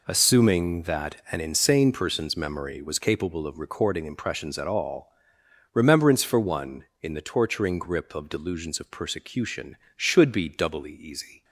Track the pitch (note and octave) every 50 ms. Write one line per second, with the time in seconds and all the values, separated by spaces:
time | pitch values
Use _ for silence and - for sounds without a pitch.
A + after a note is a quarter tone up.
0 | _ - F#2+ - - - B2+ B2 A#2 A2 F#2 F2 F2 F2 F2 E2+ E2 - D#2+ D2+
1 | D2 D#2 - - _ - - E2+ D#2+ D#2+ D#2 - - - C#3+ C#3+ C#3 C3+ B2+ -
2 | F#2 E2+ - - D#2 D2+ - E2+ D#2 D2+ D2 D2 C#2 C#2 C2+ C#2 C#2+ D#2 D2+ -
3 | - - A2 - G2+ F2+ E2 E2 D2+ D2 C#2 D#2 D2+ - - - A2 G2+ F#2 E2+
4 | D#2+ D2+ D2 - - F#2+ E2 - - D2+ C#2 D2 D2 D#2+ G#2 G#2 D2+ C#2 C#2 C2
5 | - _ _ _ _ _ _ _ _ _ _ _ _ _ _ A2+ A#2 C#3+ D#3+ D#3
6 | D3+ D3 C3+ - - - - A#2 G#2+ F#2 D#2+ C#2+ C#2 C2+ C2+ C2+ - _ _ _
7 | - E2 D#2 D2+ - - - B2+ A2+ A2 - - G#2 F#2 F2+ F2 - F2 F2 E2
8 | - _ - D#2 D2+ D2+ - D2 D#2 F2+ F2+ E2 E2 E2 D2 - - _ - -
9 | E2+ - - - _ - - C3 A2+ - - - - - C3 _ _ _ _ -
10 | - - - F#3 D#3+ C3+ G#2+ G#2 E2+ D2+ - - F2 D#2+ D2+ D2+ C#2+ D2+ D2+ -
11 | D#2+ D#2+ C#2 - - - - _ _ _